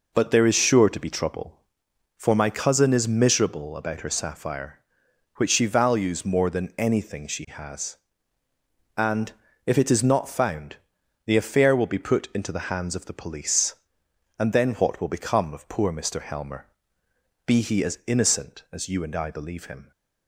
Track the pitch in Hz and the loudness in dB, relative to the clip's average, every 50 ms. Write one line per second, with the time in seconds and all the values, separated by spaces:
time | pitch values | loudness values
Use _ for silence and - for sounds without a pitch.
0 | _ _ _ 117 113 - - 117 113 117 107 - - - 135 127 110 98 - - | _ _ _ 0 2 4 4 6 6 6 4 2 2 6 8 8 8 6 4 -2
1 | - 80 - - - 78 - 82 82 - _ _ _ _ _ _ _ _ _ _ | -8 -8 -6 -4 -4 -4 -4 -6 -12 -12 _ _ _ _ _ _ _ _ _ _
2 | _ _ _ _ - 117 110 107 107 110 - - - 143 135 131 139 131 127 120 | _ _ _ _ 2 2 4 4 2 0 0 0 0 0 4 4 4 4 4 2
3 | 113 117 110 113 123 123 - - 110 90 80 78 73 73 78 76 - 76 78 78 | 0 0 2 4 4 4 4 4 2 0 0 -8 -10 -10 -12 -8 -8 -8 -8 -8
4 | - 76 - - - 80 73 - - 80 73 69 69 73 - _ _ _ _ _ | -8 -6 -6 -6 -6 -8 -10 -8 -10 -8 -8 -8 -10 -12 -16 _ _ _ _ _
5 | _ _ _ _ _ _ _ - 117 - - - 120 107 95 117 120 127 123 110 | _ _ _ _ _ _ _ -2 0 0 2 0 0 2 2 2 2 4 2 0
6 | 98 90 87 85 - 98 92 92 92 90 82 90 90 - _ - 113 113 113 107 | 0 -2 -4 -4 -4 0 0 2 2 2 0 -4 -6 -6 _ -2 0 0 0 0
7 | 98 - - 73 76 73 - - 76 - - - 76 71 71 - - - - _ | -2 -4 -12 -12 -10 -10 -10 -10 -10 -14 -14 -14 -14 -14 -10 -10 -12 -12 -12 _
8 | _ _ _ _ _ _ _ _ _ _ _ _ _ _ _ _ _ _ _ - | _ _ _ _ _ _ _ _ _ _ _ _ _ _ _ _ _ _ _ -2
9 | 110 110 107 110 110 - - _ _ _ _ _ _ - 123 143 127 - 127 107 | -2 0 0 -2 -4 -6 -10 _ _ _ _ _ _ 0 2 2 4 4 4 4
10 | 123 127 135 135 - - - - 127 110 82 76 73 71 - _ _ _ _ _ | 4 4 2 2 0 -4 -2 -2 0 0 -2 -8 -12 -16 -20 _ _ _ _ _
11 | _ _ _ _ _ 110 110 110 - - - 143 135 135 135 123 113 92 98 95 | _ _ _ _ _ 2 2 2 2 2 2 4 6 6 4 4 2 0 -2 -6
12 | - - 127 - - - - 101 98 - 80 87 - - 92 92 90 87 82 - | 0 0 0 0 0 -4 -8 -6 -6 -6 -8 -8 -6 -4 -4 -4 -4 -4 -6 -8
13 | - - 85 - - 85 80 76 - - - - - - - _ _ _ _ _ | -8 -10 -16 -12 -12 -12 -12 -10 -6 -2 0 0 0 -2 -6 _ _ _ _ _
14 | _ _ _ _ _ _ _ - 110 113 101 123 123 127 113 - 95 - - - | _ _ _ _ _ _ _ -2 -2 2 4 2 2 2 2 0 0 0 0 -4
15 | 90 78 87 - - - - 110 90 78 73 71 - _ - - 104 92 82 78 | -6 -6 -6 -8 -4 0 0 0 0 0 -8 -14 -14 _ -2 -2 0 0 -2 -4
16 | 73 - - 78 - - 76 73 71 71 67 67 - _ _ _ _ _ _ _ | -6 -6 -6 -8 -10 -8 -10 -8 -8 -10 -12 -14 -14 _ _ _ _ _ _ _
17 | _ _ _ _ _ _ _ _ _ - 120 120 110 - 113 98 71 87 - - | _ _ _ _ _ _ _ _ _ 2 2 2 2 0 0 0 0 -2 -4 -8
18 | _ - 120 123 110 - - - 69 - _ - _ _ - 87 - - 92 92 | _ -2 0 2 2 2 0 -2 -4 -14 _ -20 _ _ -12 -12 -8 -4 -4 -4
19 | 82 76 76 85 80 78 76 78 76 82 87 85 - - - 65 65 67 _ _ | -4 -4 -6 -6 -6 -6 -8 -10 -10 -10 -10 -12 -12 -14 -18 -18 -18 _ _ _
20 | _ _ _ _ _ | _ _ _ _ _